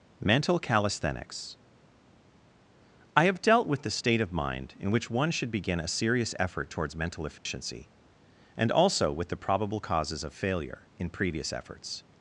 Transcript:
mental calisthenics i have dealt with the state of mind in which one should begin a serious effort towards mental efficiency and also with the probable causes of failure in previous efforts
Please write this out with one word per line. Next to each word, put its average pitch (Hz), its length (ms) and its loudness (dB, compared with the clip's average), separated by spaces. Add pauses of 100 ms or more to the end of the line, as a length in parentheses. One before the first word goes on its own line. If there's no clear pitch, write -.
(180)
mental 147 400 4
calisthenics - 960 -2 (1600)
i 156 100 8
have 190 160 2
dealt 226 260 6
with 143 160 0
the 107 100 -2
state 117 300 2
of 95 100 0
mind 67 480 -4
in 98 120 -2
which 113 180 2
one 135 220 0
should 131 200 -4
begin 92 280 -2
a 80 80 -4
serious 113 520 0
effort 90 320 -2
towards 78 260 -4
mental 80 300 -4
efficiency - 640 -10 (640)
and 113 160 0
also 165 400 4
with 80 180 -4
the - 80 -4
probable 101 420 -2
causes 80 440 -2
of 73 100 -8
failure 87 540 -4 (100)
in 87 120 -4
previous 78 440 -4
efforts - 500 -12 (180)